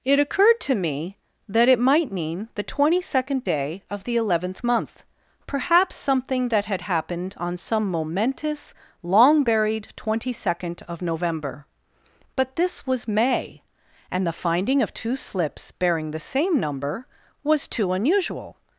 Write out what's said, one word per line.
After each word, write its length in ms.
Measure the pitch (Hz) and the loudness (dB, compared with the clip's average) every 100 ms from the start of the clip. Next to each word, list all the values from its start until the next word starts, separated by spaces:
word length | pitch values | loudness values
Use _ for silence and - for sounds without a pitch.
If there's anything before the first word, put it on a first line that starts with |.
It 160 | 262 277 | 2 2
occurred 400 | 294 - 427 453 | 2 4 4 4
to 140 | - | 2
me 420 | 226 170 139 170 - _ _ - | 0 0 -2 -6 -10 _ _ -2
that 220 | 208 247 | 2 4
it 80 | 226 | 4
might 340 | 247 302 - | 4 2 2
mean 380 | 190 156 170 226 | -4 -4 -4 -6
the 80 | - | -8
twenty 380 | 202 - 294 349 | -6 2 2 2
second 440 | - 269 254 277 | 0 -2 0 -2
day 400 | 196 151 139 185 _ | 0 0 -2 -6 _
of 140 | 202 | -8
the 100 | 240 | -2
eleventh 500 | 233 220 170 180 185 | -2 2 0 0 -4
month, 400 | 240 233 147 - _ _ _ _ - | 0 0 -2 -12 _ _ _ _ -6
perhaps 480 | 277 - 339 381 | -6 2 2 2
something 540 | - - 262 - 254 247 | -2 0 0 0 -2 2
that 160 | 220 | 0
had 180 | 202 185 | 0 -4
happened 520 | 185 170 - 175 185 - | 0 -2 0 -4 -4 -4
on 180 | 175 175 | -4 -4
some 320 | - 220 208 | -2 0 0
momentous, 880 | 175 156 175 240 262 302 302 - - - _ | 0 -2 0 0 -2 -4 -4 -10 -20 -20 _
long 400 | 175 196 262 311 | 0 6 6 6
buried 440 | 240 220 214 220 - | 4 2 0 -2 -6
twenty 380 | - - 220 254 | -8 -4 -2 -4
second 500 | 233 202 170 175 170 - | -4 -4 -2 -4 -8 -10
of 120 | 170 | -6
November. 680 | 175 165 175 160 147 147 - _ _ _ _ _ _ | -4 -2 -2 -2 -6 -8 -16 _ _ _ _ _ _
But 220 | - 254 - | -4 -2 0
this 280 | 359 - | -2 -2
was 220 | - 254 - | -4 -2 0
May, 560 | 208 254 202 101 147 _ _ _ _ _ | 0 2 0 -4 -14 _ _ _ _ _
and 160 | 185 175 | -2 -2
the 60 | |
finding 500 | - 170 175 196 277 | 0 0 0 2 0
of 100 | 226 | 0
two 220 | - 220 | -2 -4
slips 560 | 262 - 190 156 - - | -4 -4 -2 -2 -4 -14
bearing 400 | _ 180 165 156 | _ 0 0 -2
the 80 | 156 | -6
same 400 | - 269 359 302 | -4 -2 2 2
number 480 | 151 139 143 202 - _ _ _ | 0 -2 -4 -6 -10 _ _ _
was 240 | 285 302 - | 0 0 0
too 240 | - 185 | -2 0
unusual. 680 | 185 233 392 - 147 92 - _ | 0 2 0 -2 -8 -10 -16 _